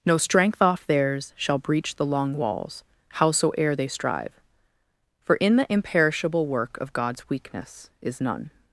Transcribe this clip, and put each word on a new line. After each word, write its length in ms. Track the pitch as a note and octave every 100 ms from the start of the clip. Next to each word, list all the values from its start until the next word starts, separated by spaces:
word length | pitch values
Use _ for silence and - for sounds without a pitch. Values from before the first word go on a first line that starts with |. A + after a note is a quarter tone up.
No 120 | -
strength 480 | E3 - F#3 G3 -
off 240 | F#3 F3+ -
theirs 460 | D3 C#3 C#3 - -
Shall 220 | - C#3+
breach 380 | - D#3 - -
the 100 | D3
long 300 | C#3+ C#3 D3
walls, 480 | A2+ F#2+ - - _ _ _
howsoe'er 600 | - D#3+ D#3 D#3+ - D3+
they 140 | C#3+ C3+
strive, 520 | - B2+ D#2 A1 _ _ _ _ _ _ _ _ _
For 120 | - -
in 200 | G3 A#3+
the 100 | C4+
imperishable 760 | G#3 - F3 D#3 - E3 E3 D3
work 300 | C3 A#2 -
of 140 | C#3
Gods 360 | - A#2+ - -
Weakness 640 | C3+ - F2+ - - - _
is 200 | - B2
none. 300 | B2+ D#2 D3 _ _